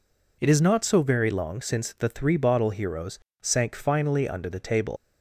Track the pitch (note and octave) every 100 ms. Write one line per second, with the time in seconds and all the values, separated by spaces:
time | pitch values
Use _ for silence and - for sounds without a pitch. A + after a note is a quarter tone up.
0 | _ _ _ _ C3+ D3+ E3+ A3+ - G3
1 | C3+ B2 A2 G2 D#2 G2+ - A#2 A2+ -
2 | A#2 - C#3 E3 B2+ B2 G#2+ G2+ G2 D#2+
3 | F2 - _ _ - B2+ A#2 - - D3
4 | D3 C#3+ C3+ F#2 F2+ F#2+ - A2 G#2 -
5 | _ _